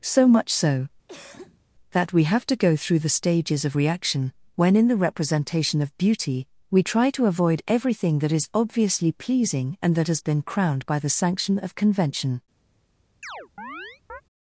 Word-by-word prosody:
So 260 -1 +4
much 230 -2 +5
so, 135 -5 +1 1.0
that 180 0 -1
we 165 - +5
have 225 +10 0
to 265 - 0
go 175 -8 +3
through 160 +3 0
the 155 0 -3
stages 165 -3 0
of 145 0 -3
reaction 145 -3 -1 0.2
when 180 +3 +4
in 225 +2 +5
the 245 - +2
representation 160 -3 -1
of 145 -1 -6
beauty 155 -10 -1 0.2
we 190 -1 +4
try 235 +9 +1
to 260 -4 0
avoid 170 -4 0
everything 220 - 0
that 155 +1 -1
is 155 -1 -1
obviously 215 -7 0
pleasing 170 - -2
and 170 -1 +1
that 165 -1 0
has 165 -3 -1
been 150 -2 -1
crowned 150 -6 -2
by 150 -1 -2
the 145 0 -4
sanction 185 +5 0
of 190 -2 -10
convention. 155 -11 -1
170 Hz, 160 wpm, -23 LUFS, 150-205 Hz, 1.0 s, much